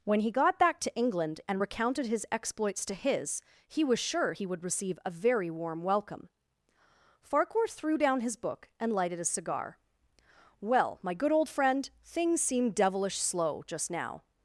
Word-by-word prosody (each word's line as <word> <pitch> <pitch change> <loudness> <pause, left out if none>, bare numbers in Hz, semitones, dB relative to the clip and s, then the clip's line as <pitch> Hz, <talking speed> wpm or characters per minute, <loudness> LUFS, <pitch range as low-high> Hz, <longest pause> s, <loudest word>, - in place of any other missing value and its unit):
When 210 0 +3
he 225 +2 0
got 325 +10 +4
back 340 -2 +5
to - - -2
England 175 -10 -1
and 200 0 -1
recounted 235 +7 -1
his 230 -1 -1
exploits 215 -2 -2
to 200 - -5
his, 270 +8 -1 0.3
he 315 - 0
was 240 -6 +3
sure 340 +1 +1
he 200 - -6
would 185 -2 -6
receive 185 +1 -2
a - - -1
very 190 +1 +1
warm 165 0 -6
welcome. 200 +2 -1 0.9
Farquhar 365 +10 +2
threw 310 -6 -2
down 275 -4 +3
his 240 -1 -2
book, - - -7
and 230 0 -1
lighted 180 -3 0
a 170 - -5
cigar. 165 - -2 0.8
"Well, 245 +5 +2
my 180 -1 -3
good 295 - +1
old 315 0 +4
friend, 270 -1 +2 0.2
things 335 -1 +1
seem 245 -3 +2
devilish 195 -1 +2
slow 165 -4 0
just - - -3
now. - - -5
225 Hz, 175 wpm, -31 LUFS, 190-280 Hz, 0.9 s, back